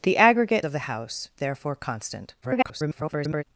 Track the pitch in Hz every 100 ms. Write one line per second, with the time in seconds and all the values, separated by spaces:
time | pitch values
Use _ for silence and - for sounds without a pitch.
0 | 185 - 220 233 233 220 151 143 135 113
1 | 113 - - _ 139 139 147 139 - 113
2 | - 104 95 _ 127 254 - - 151 -
3 | 151 151 147 156 147